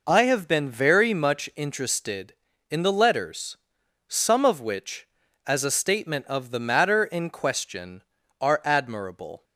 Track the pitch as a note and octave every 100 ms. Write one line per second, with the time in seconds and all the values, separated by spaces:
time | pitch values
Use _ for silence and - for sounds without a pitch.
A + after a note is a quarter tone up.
0 | - F#3 B3 B3 E3+ D#3 C#3+ A2+ C#3 F#3
1 | A#3 F#3+ C#3+ C#3+ - - D3 - B2 -
2 | - G2 F#2+ _ _ _ _ D3+ F#3 G3
3 | A#3 C#3+ E2 - - - _ _ _ _
4 | _ - - B3 C#4 D#3+ A2+ F#2+ - -
5 | _ _ _ _ - C#3 C#3 - - G#3
6 | E3 C#3+ - C3+ B2 A#2+ A#2+ B2+ F#3 G#3+
7 | G#3 F3 E3+ - C#3 - - F#2+ F2+ F#2
8 | _ _ _ _ C3+ D3+ D3 D3 B2 A2
9 | F#2+ F2 D#2+ F2 _